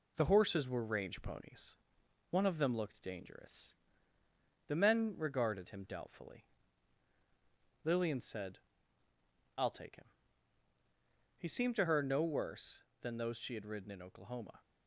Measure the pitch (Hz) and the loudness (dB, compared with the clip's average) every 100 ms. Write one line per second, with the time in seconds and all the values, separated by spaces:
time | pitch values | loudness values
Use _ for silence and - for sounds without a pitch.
0 | _ - 156 202 208 160 127 123 110 107 | _ 0 6 8 8 2 0 -2 0 0
1 | 95 - - 87 - - - - _ _ | 0 -6 -6 -8 -10 -12 -12 -14 _ _
2 | _ _ _ 180 202 160 135 113 107 - | _ _ _ 2 2 4 2 2 -2 -4
3 | 92 92 - - - - - _ _ _ | -8 -8 -10 -16 -12 -12 -12 _ _ _
4 | _ _ _ _ _ _ - 151 202 226 | _ _ _ _ _ _ -4 4 4 4
5 | 226 175 156 135 113 95 87 98 98 90 | 2 0 -2 2 2 0 -6 -10 -6 -6
6 | - - - - _ _ _ _ _ _ | -6 -12 -14 -14 _ _ _ _ _ _
7 | _ _ _ _ _ _ _ _ 156 180 | _ _ _ _ _ _ _ _ 0 2
8 | 175 135 - 110 95 92 _ _ _ _ | 2 0 -4 -6 -6 -10 _ _ _ _
9 | _ _ _ _ _ - 127 - 82 - | _ _ _ _ _ -2 -2 -2 -14 -14
10 | - _ _ _ _ _ _ _ _ _ | -20 _ _ _ _ _ _ _ _ _
11 | _ _ _ _ 170 - 247 233 165 156 | _ _ _ _ -4 0 2 2 4 4
12 | 139 139 165 143 92 95 - - _ _ | 4 2 2 2 -2 -4 -12 -14 _ _
13 | 120 117 117 117 - 113 104 107 101 95 | -6 -2 -2 -2 -4 -6 -4 -6 -6 -10
14 | 90 - 110 123 104 - _ _ | -10 -12 -8 -8 -8 -14 _ _